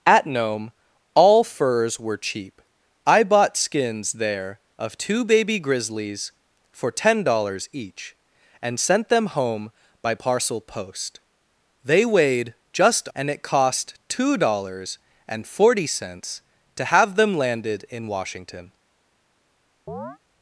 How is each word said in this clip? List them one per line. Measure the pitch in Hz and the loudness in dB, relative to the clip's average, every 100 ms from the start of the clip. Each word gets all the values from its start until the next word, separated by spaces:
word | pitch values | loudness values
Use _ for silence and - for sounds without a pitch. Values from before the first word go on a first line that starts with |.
At | - 220 | 6 6
Nome | 160 123 110 107 110 _ _ _ _ | 4 -2 -2 -4 -8 _ _ _ _
all | - 185 220 | 6 8 6
furs | 226 - 135 120 113 - | 4 -2 0 2 -2 -4
were | 113 104 | -6 -6
cheap. | - 110 95 _ _ _ _ _ | -6 -8 -12 _ _ _ _ _
I | - 190 | 4 4
bought | 202 208 190 - | 6 4 2 0
skins | - 151 123 110 101 | -2 -2 -2 -4 -8
there | 113 107 101 95 101 _ - | -4 -4 -4 -8 -14 _ -12
of | 110 - | -10 -8
two | - 220 | -4 -2
baby | 220 220 208 220 | 2 2 2 -4
grizzlies | 139 131 107 107 104 101 - _ _ _ _ | -2 -2 -2 -6 -6 -8 -12 _ _ _ _
for | - 127 | -8 -6
ten | - 220 226 | 0 0 2
dollars | 156 113 104 95 - | 0 0 -2 -6 -12
each, | 143 101 - - _ _ _ _ _ | -12 -14 -14 -20 _ _ _ _ _
and | 120 120 | -8 -4
sent | - 196 220 | 0 0 2
them | 233 208 | 0 0
home | 147 123 107 107 _ _ _ | -2 -2 -4 -10 _ _ _
by | 117 | -6
parcel | 110 131 123 - 113 | -2 -2 -2 -2 -6
post. | - 117 104 - - _ _ _ _ _ _ _ | -8 -10 -10 -10 -12 _ _ _ _ _ _ _
They | 123 170 | 2 2
weighed | 233 202 143 123 117 _ _ | 4 4 4 2 -4 _ _
just | - 202 233 - | 2 4 2 -6
and | - 143 | -6 -6
it | 147 | -6
cost | - 147 131 - - _ _ | -2 2 2 0 -10 _ _
two | - 269 269 | -2 0 2
dollars | 135 104 98 95 92 - _ _ - | 0 0 -4 -12 -12 -16 _ _ -10
and | 110 110 | -10 -10
forty | - 214 226 147 | 4 4 4 -4
cents | - 92 90 - - _ _ _ - | -6 -10 -14 -14 -16 _ _ _ -10
to | |
have | 127 175 214 | 2 4 4
them | 185 214 175 | 2 2 2
landed | 127 117 110 104 - | 0 -2 -4 -6 -8
in | 117 113 | -10 -6
Washington. | 98 92 95 90 90 90 _ _ _ _ _ _ _ _ _ _ _ - - 640 740 _ _ | -6 -6 -12 -14 -16 -18 _ _ _ _ _ _ _ _ _ _ _ -16 -14 -14 -16 _ _